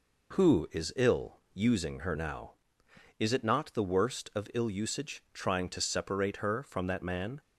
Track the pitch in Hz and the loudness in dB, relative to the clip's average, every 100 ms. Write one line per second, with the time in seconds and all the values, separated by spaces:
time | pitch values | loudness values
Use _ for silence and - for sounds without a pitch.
0 | _ _ _ - 185 98 73 82 80 - | _ _ _ 6 6 6 2 -6 -4 2
1 | 123 80 55 - _ - 117 117 80 67 | 4 4 -2 -14 _ 0 2 2 0 -6
2 | 85 78 80 65 - _ _ _ _ - | -4 -4 -4 -6 -12 _ _ _ _ -20
3 | - _ 110 127 110 127 156 - 95 92 | -20 _ 0 0 2 0 0 -4 2 4
4 | 117 - - 104 104 120 117 95 110 - | 2 -2 -6 -8 -4 -2 -2 -2 -4 -4
5 | 147 - _ - - 92 90 - - 92 | -8 -12 _ -6 -2 0 -2 -4 -2 -2
6 | - 98 98 - 104 113 143 - 92 90 | -2 -2 -2 -2 -4 -4 -4 -4 -2 -2
7 | 90 90 98 143 _ | -4 -4 -4 -8 _